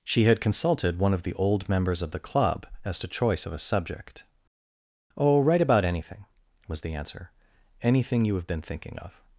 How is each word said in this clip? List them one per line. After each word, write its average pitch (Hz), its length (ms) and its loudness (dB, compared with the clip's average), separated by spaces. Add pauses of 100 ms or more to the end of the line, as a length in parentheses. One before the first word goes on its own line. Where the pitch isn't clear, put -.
She - 200 2
had 110 180 6
consulted 104 580 2
one 98 140 4
of 87 100 -2
the 87 100 -4
old 98 360 0
members 92 320 0
of 80 100 -4
the 85 80 -8
Club - 480 -2 (160)
as 95 160 -4
to - 100 -6
choice - 380 -2
of 87 80 -8
a 78 40 -8
subject. - 640 -4 (920)
"Oh, 143 240 4
write 165 220 4
about 120 220 4
anything," 87 420 -4 (420)
was - 140 -6
the 80 120 -6
answer, 76 380 -10 (500)
"anything 120 420 2
you 104 120 2
have 87 100 -4
been 82 160 -4
thinking - 360 -10
of." - 240 -14 (160)